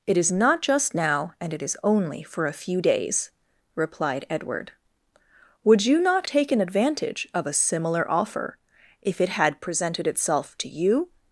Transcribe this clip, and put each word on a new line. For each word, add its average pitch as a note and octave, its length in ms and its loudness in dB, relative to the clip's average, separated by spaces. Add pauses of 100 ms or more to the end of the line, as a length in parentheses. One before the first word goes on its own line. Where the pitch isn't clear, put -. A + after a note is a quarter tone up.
"It F#3+ 100 2
is F3 140 2
not B3+ 300 2
just C#4+ 340 0
now, D3+ 440 -2
and D#3+ 140 -8
it D3+ 80 -8
is - 220 -6
only F3+ 400 0
for E3 240 -4
a C#3+ 60 -2
few F3+ 280 -4
days," - 500 0 (440)
replied D3+ 540 -4
Edward. - 420 -6 (920)
"Would G#3+ 220 8
you C#4+ 140 4
not F#4 280 2
taken C#4+ 360 2
advantage G3+ 760 -2
of F3 120 -2
a C#3+ 60 -4
similar E3 560 0
offer - 500 -2 (420)
if F#3+ 200 -2
it F#3 100 4
had D3+ 300 0
presented E3+ 460 -4
itself - 520 -2
to B2+ 100 -10
you?" G3+ 400 0 (220)